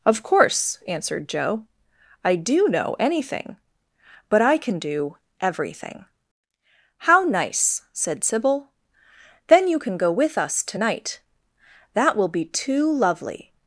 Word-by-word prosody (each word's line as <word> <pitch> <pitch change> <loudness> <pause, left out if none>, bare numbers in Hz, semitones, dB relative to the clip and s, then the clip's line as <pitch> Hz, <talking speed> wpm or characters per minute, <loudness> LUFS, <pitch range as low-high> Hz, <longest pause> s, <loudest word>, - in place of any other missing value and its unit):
"Of 220 0 +3
course," 385 - +3
answered - - -5
Joe. 220 +1 -3 0.6
"I 180 - +3
do 285 - +2
know - - -1
anything, 300 -5 -3 0.7
but 215 0 +5
I 280 +6 +5
can 245 - -5
do 150 -1 -5 0.2
everything." 185 -3 -6 0.9
"How 350 +2 +6
nice!" 350 - +1
said - - -3
Sybil. 270 +5 0 0.8
"Then 350 +3 +7
you 330 -3 +1
can 190 -11 -6
go 175 -1 +2
with 305 - 0
us - - 0
to - - -8
night. - - -3 0.7
That - - +3
will 200 -3 +1
be 165 -1 -4
too 280 - -1
lovely!" 180 - -2
240 Hz, 130 wpm, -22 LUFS, -, 0.9 s, Then